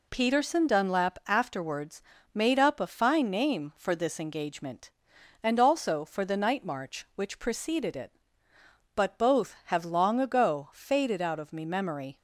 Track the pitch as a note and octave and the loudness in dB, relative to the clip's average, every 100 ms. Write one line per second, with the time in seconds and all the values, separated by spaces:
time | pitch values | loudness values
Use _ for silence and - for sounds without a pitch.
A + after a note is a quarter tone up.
0 | _ - B3+ C#4+ C#4+ E4+ D#4+ G3+ G3 F#3 | _ 0 2 2 2 0 4 4 4 2
1 | F3+ - - G#3 B3 G3+ D#3+ D3 D3+ - | 0 -4 0 0 0 -6 -4 -6 -8 -14
2 | _ - _ G#3 A3 C4+ C#4+ D4 F3+ - | _ -20 _ -2 2 4 2 2 -8 0
3 | A#3 E4 A#3 F#3+ D4 G3+ D3 _ - E3+ | 2 2 0 0 0 -2 -6 _ -4 -2
4 | E3 - D#3 D#3 D3+ - C#3 A#2+ - _ | -2 -4 -8 -6 -8 -8 -12 -12 -18 _
5 | _ - - _ A3 A#3 B3+ D#4+ - D#3 | _ -20 -20 _ -2 4 4 4 0 -2
6 | D#3 - G3 G3+ G#3 C4+ F3+ C#3 C3+ - | -4 -6 -2 0 0 -2 -6 -8 -8 -14
7 | - - G3 - - A3 - D#4+ G#3 C#3 | -14 -8 -8 -4 -6 -6 -4 -4 -4 -6
8 | A2 _ _ _ _ _ - _ _ - | -12 _ _ _ _ _ -20 _ _ -2
9 | G3 _ A#3 C4+ F#3 - - F3 E3+ E3+ | -2 _ 4 4 2 -10 -4 -2 0 2
10 | F#3+ A#3+ C4 B3+ G#3+ C#3+ C#3+ - - C#4 | 2 2 0 2 2 2 -8 -20 -2 0
11 | C4+ F#3 F3 D#3 D3+ D#3+ D#3+ F#3 F#3+ D3 | 0 -2 -2 -4 -8 -10 -4 -4 -4 -6
12 | C3+ - | -10 -14